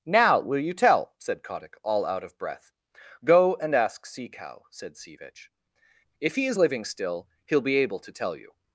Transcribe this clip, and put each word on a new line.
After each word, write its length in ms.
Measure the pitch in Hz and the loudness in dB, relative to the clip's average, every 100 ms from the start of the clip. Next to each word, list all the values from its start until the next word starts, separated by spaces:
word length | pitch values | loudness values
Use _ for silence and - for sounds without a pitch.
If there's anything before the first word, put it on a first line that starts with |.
"Now 340 | - 208 226 123 | 2 4 4 4
will 180 | - 139 | 2 -4
you 160 | 156 | -4
tell?" 400 | 180 233 123 - _ | 2 4 4 0 _
said 240 | - 98 | -8 -8
Kotick, 340 | - 87 - - | -8 -12 -14 -10
all 240 | 107 107 80 | -2 -2 -2
out 160 | 92 | -6
of 120 | 90 _ | -8 _
breath. 320 | 85 71 _ _ _ - - - | -10 -10 _ _ _ -20 -20 -6
"Go 300 | 135 175 185 185 | 4 6 6 0
and 180 | 156 | 0
ask 320 | 135 110 - - | 2 0 -4 -18
Sea 220 | - 120 | -14 -14
Cow," 340 | - 80 60 _ | -14 -18 -18 _
said 260 | - 95 73 | -16 -16 -16
Sea 180 | - | -20
Vitch. 380 | 73 67 - - _ _ _ _ _ _ _ | -18 -20 -20 -20 _ _ _ _ _ _ _
"If 140 | 156 254 | -4 -2
he 100 | 262 | -2
is 120 | |
living 300 | 196 165 127 | 2 0 0
still, 420 | 104 - 92 87 - _ | -8 -6 -6 -6 -10 _
he'll 160 | _ 151 | _ 0
be 160 | 127 139 | 2 0
able 220 | 127 - | 0 -4
to 120 | - | -12
tell 240 | - 104 | -8 -8
you." 200 | 67 50 _ _ | -8 -16 _ _